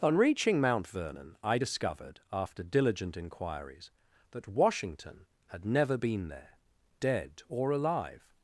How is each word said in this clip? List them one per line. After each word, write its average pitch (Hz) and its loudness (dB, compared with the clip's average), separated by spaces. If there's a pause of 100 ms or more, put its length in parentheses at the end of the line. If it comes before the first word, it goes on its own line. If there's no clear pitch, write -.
On 160 4
reaching 226 4
Mount 123 2
Vernon, 73 -8
I 113 2
discovered, 85 -4 (100)
after 95 -4
diligent 98 0
inquiries, 80 -8 (400)
that - -10
Washington 104 0 (200)
had 87 -12
never 131 4
been 113 0
there, 69 -14 (400)
dead 98 -2
or 127 -2
alive. 143 -4 (160)